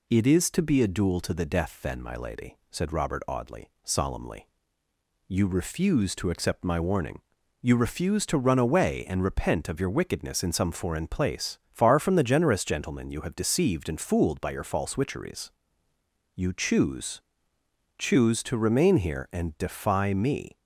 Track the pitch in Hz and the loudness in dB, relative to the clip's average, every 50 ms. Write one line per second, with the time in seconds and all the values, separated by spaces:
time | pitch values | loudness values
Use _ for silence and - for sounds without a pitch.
0 | _ _ 117 117 110 131 151 180 175 - - - 165 147 147 135 120 98 87 107 | _ _ 2 4 6 6 6 6 4 2 0 -2 2 2 4 4 4 2 2 2
1 | 101 95 90 90 - - 92 80 85 73 101 90 80 - - - - - 64 62 | 2 2 2 0 -2 -2 -2 -2 -2 0 0 0 -2 -2 -8 -8 -6 -6 -6 -6
2 | 62 60 62 58 62 57 53 - - - - _ _ _ - - 85 73 80 80 | -8 -10 -8 -8 -8 -10 -10 -12 -14 -14 -18 _ _ _ -6 -6 -4 -2 -2 -2
3 | 71 69 71 71 - - 65 60 62 - 58 55 - _ _ _ _ - - - | -2 -2 -4 -6 -6 -6 -6 -6 -8 -10 -14 -16 -16 _ _ _ _ -4 -2 -2
4 | 73 67 64 57 60 60 53 50 - _ _ _ _ _ _ _ _ _ _ _ | -2 -2 -4 -8 -10 -12 -14 -16 -18 _ _ _ _ _ _ _ _ _ _ _
5 | _ _ _ _ _ _ 95 92 101 92 92 90 - - - - 180 202 180 120 | _ _ _ _ _ _ 0 2 2 2 2 0 -2 -2 -4 0 2 2 4 2
6 | 101 90 - - - 90 82 - - - 87 _ - 90 85 85 82 87 101 98 | 2 0 -2 -2 -2 -2 -2 0 -2 -4 -4 _ -2 -2 0 0 0 0 0 -2
7 | 76 55 50 - _ _ _ _ _ _ _ _ - 123 120 120 120 - - - | -2 -4 -8 -14 _ _ _ _ _ _ _ _ 2 2 4 4 4 0 0 -2
8 | 175 190 208 214 - - - 143 123 131 131 127 123 120 147 185 165 85 69 62 | -2 0 0 0 0 0 -2 2 2 4 4 4 4 4 4 4 2 2 -2 -4
9 | - - 92 92 92 95 - - - 196 127 82 73 - 82 78 95 90 101 151 | -6 -4 -2 0 0 0 0 0 0 0 0 0 -2 -6 -4 -2 -2 0 0 -2
10 | 180 - - 69 - 67 65 - - 87 82 - 98 85 80 - - 87 80 80 | 0 -2 -4 -6 -4 -8 -6 -4 -2 -2 0 0 0 -2 -2 -4 -4 -4 -2 -4
11 | 80 - - - 151 104 62 - - - - _ _ _ _ - 117 113 131 151 | -4 -6 -2 -2 -2 -2 -2 -4 -8 -8 -10 _ _ _ _ 4 4 6 6 4
12 | - 196 190 175 139 110 131 156 175 151 107 90 - - 82 76 71 78 71 67 | 4 2 2 2 4 4 2 2 4 2 2 0 0 -2 -4 -4 -4 -8 -10 -10
13 | 65 69 71 76 80 85 - - 90 - - - 180 123 85 73 - - 80 78 | -10 -8 -8 -8 -8 -8 -6 -4 -4 -2 0 2 2 0 0 -2 -4 -6 -6 -6
14 | - - 214 233 170 87 73 69 - 71 69 67 80 - - 78 67 - - - | -2 0 2 2 2 2 0 -4 -6 -6 -6 -6 -8 -4 -4 -4 -4 -4 -4 -4
15 | 135 - - 57 50 50 50 - - - _ _ _ _ _ _ _ _ _ _ | -4 -4 -6 -10 -12 -10 -12 -12 -14 -14 _ _ _ _ _ _ _ _ _ _
16 | _ _ _ _ _ _ _ - 90 92 90 - - - 233 220 120 73 65 62 | _ _ _ _ _ _ _ -2 -2 -2 -2 -2 -2 2 4 4 4 2 0 -6
17 | - - - - _ _ _ _ _ _ _ _ _ _ _ _ _ _ _ - | -10 -10 -12 -14 _ _ _ _ _ _ _ _ _ _ _ _ _ _ _ -8
18 | - - - 139 117 113 117 - - - 123 113 113 107 113 127 165 196 190 143 | -2 4 4 6 6 4 2 0 -2 -4 -2 0 2 2 4 4 6 6 4 4
19 | 90 82 69 67 65 _ - 87 85 82 76 _ 92 87 - - - 107 98 98 | 2 0 -4 -4 -8 _ -6 -4 -4 -4 -4 _ -6 -6 -6 -4 0 0 2 2
20 | 98 101 98 95 107 143 143 - 50 - - _ _ | 2 0 0 0 0 0 -2 -4 -6 -12 -18 _ _